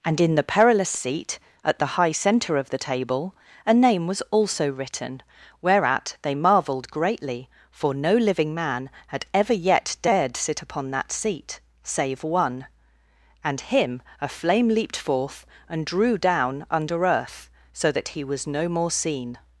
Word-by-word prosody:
And 165 Hz, 0 st, 0 dB
in 165 Hz, -2 st, +4 dB
the 145 Hz, -, +4 dB
Perilous 210 Hz, -2 st, +5 dB
Seat, 130 Hz, +6 st, -4 dB, 0.2 s
at -, -, +1 dB
the -, -, -2 dB
high 175 Hz, -2 st, +4 dB
centre 200 Hz, -1 st, +2 dB
of 135 Hz, -, -3 dB
the 130 Hz, -, -3 dB
table, 130 Hz, +6 st, -3 dB, 0.3 s
a 225 Hz, -, +6 dB
name 230 Hz, -8 st, +5 dB
was 190 Hz, +2 st, -2 dB
also 200 Hz, -9 st, +2 dB
written, 130 Hz, -1 st, -8 dB, 0.4 s
whereat 190 Hz, +3 st, +3 dB
they 145 Hz, -2 st, -1 dB
marvelled 145 Hz, -5 st, +3 dB
greatly, 145 Hz, -, -3 dB, 0.2 s
for 145 Hz, -2 st, -2 dB
no 155 Hz, +9 st, +2 dB
living 185 Hz, -9 st, +2 dB
man 135 Hz, -6 st, -3 dB, 0.2 s
had 135 Hz, -, -7 dB
ever 205 Hz, +5 st, +3 dB
yet 190 Hz, -3 st, +2 dB
dared 135 Hz, -11 st, +2 dB
sit 155 Hz, -, -2 dB
upon 140 Hz, -2 st, -7 dB
that 135 Hz, 0 st, -4 dB
seat, 205 Hz, -, -4 dB, 0.2 s
save 135 Hz, +1 st, -3 dB
one, 155 Hz, -6 st, 0 dB, 0.8 s
and 140 Hz, -4 st, -4 dB
him 130 Hz, -, +1 dB, 0.2 s
a 145 Hz, -, -3 dB
flame 200 Hz, +11 st, +2 dB
leaped 225 Hz, 0 st, 0 dB
forth 130 Hz, +1 st, -3 dB, 0.2 s
and 160 Hz, -2 st, -4 dB
drew 210 Hz, +8 st, +2 dB
down 145 Hz, -6 st, +1 dB
under 165 Hz, +2 st, 0 dB
earth, 65 Hz, -, -1 dB, 0.2 s
so -, -, +1 dB
that -, -, -4 dB
he 150 Hz, -, -7 dB
was 140 Hz, 0 st, -5 dB
no 150 Hz, +3 st, -2 dB
more 170 Hz, 0 st, -1 dB
seen. 130 Hz, -7 st, -2 dB
160 Hz, 160 wpm, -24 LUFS, 135-190 Hz, 0.8 s, a